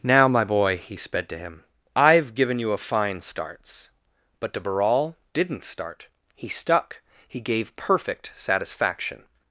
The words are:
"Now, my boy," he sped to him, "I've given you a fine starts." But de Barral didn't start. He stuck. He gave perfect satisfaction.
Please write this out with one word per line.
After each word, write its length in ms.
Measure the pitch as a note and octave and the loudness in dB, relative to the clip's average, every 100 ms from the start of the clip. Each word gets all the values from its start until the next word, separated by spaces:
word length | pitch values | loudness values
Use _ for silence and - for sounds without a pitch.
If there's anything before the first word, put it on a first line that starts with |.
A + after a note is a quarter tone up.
"Now, 240 | B2+ C3+ C3 | 6 6 8
my 160 | B2 | 4
boy," 340 | G#2 G#2 G2 F#2 | 2 4 4 0
he 200 | - G2 | -6 -12
sped 320 | - F#2 F2 | -6 -6 -6
to 80 | E2 | -12
him, 260 | F2 D#2+ _ _ _ | -12 -16 _ _ _
"I've 380 | - D3 E3 C3+ | 4 6 6 2
given 260 | A2 B2 B2 | -2 0 0
you 120 | A2+ | -2
a 60 | G2+ | -4
fine 440 | - A2 G#2 F#2 | -2 -2 -2 -4
starts." 680 | - - D#2+ E2+ - - - _ _ _ _ _ | -8 -8 -10 -12 -16 -18 -18 _ _ _ _ _
But 140 | A2+ | -8
de 60 | G#2+ | -6
Barral 580 | F#2+ F#2+ G#2 B2+ D#3 E3 _ | -2 2 4 2 0 -8 _
didn't 300 | D3+ F3+ B2+ | -4 -4 -4
start. 440 | - - E2+ D#2+ - _ _ | -8 -10 -10 -12 -20 _ _
He 140 | _ A2 | _ -10
stuck. 520 | - - E3 - - _ _ _ | -8 0 0 0 -20 _ _ _
He 120 | B2+ | -10
gave 360 | A2 A2 G#2+ | -4 -4 -4
perfect 560 | - - F#3+ - - - | -10 0 0 0 -10 -12
satisfaction. 920 | - - F#2+ F#2 - G2+ - - - _ _ _ | -10 -2 -2 -2 -2 -2 -2 -10 -10 _ _ _